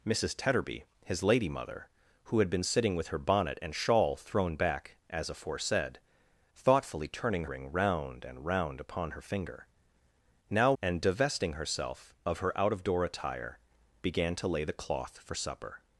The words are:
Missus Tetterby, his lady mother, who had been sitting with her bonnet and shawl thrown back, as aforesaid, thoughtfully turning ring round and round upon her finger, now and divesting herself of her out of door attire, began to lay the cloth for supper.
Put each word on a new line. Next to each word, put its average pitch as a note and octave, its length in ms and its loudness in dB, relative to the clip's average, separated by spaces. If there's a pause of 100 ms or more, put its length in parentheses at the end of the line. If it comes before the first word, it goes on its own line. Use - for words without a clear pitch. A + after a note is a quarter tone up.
Missus G#2+ 300 0
Tetterby, D2 520 0 (200)
his F#2 160 -2
lady G#2+ 280 4
mother, B1+ 400 -8 (360)
who A#2 140 2
had G2 100 6
been F#2 140 2
sitting G#2+ 320 2
with E2 120 -2
her E2 120 -4
bonnet E2+ 420 2
and D#2 140 -8
shawl G2 400 4
thrown F2+ 400 0
back, D2+ 420 -2 (120)
as D#2 200 -4
aforesaid, D#2 720 -2 (560)
thoughtfully B2+ 520 2
turning F#2 380 -2
ring C2+ 260 -8
round D2+ 540 0
and B1+ 220 -10
round E2 340 0
upon E2 300 -4
her E2+ 100 -10
finger, - 460 -6 (800)
now A#2 240 4 (100)
and F2 180 2
divesting G2 520 2
herself C#2+ 600 -6 (120)
of F2 140 0
her F#2 200 0
out G#2 140 4
of F#2+ 100 -4
door F2+ 220 2
attire, B1+ 540 -6 (440)
began F2 320 0
to A2 120 -4
lay D#2 180 0
the D#2 80 -4
cloth - 520 -6
for - 100 -6
supper. - 460 -8 (180)